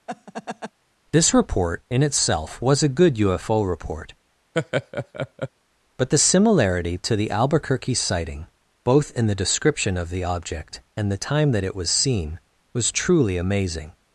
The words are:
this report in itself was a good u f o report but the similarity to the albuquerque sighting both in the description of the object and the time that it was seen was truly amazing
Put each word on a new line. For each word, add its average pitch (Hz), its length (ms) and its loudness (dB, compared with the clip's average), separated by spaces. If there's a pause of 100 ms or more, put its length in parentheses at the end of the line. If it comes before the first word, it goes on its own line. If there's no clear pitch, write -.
(1120)
this 165 220 4
report 90 560 0
in 127 140 2
itself 98 580 -2
was 135 220 4
a 151 60 4
good 139 280 4
u 98 160 4
f - 160 -4
o 110 140 2
report 82 500 -6 (1800)
but 127 140 -2
the 147 80 2
similarity 98 800 2
to - 180 -2
the 104 120 -2
albuquerque 131 640 0
sighting 80 520 -4 (380)
both 139 320 4
in 113 100 2
the 104 80 2
description 101 600 0
of 82 140 -6
the 92 120 -4
object 87 580 -6 (160)
and 104 140 0
the 98 60 0
time 147 340 0
that 101 140 0
it 95 100 -4
was 95 160 -4
seen 90 480 -2 (340)
was 120 200 -2
truly 131 440 2
amazing 87 580 -2 (200)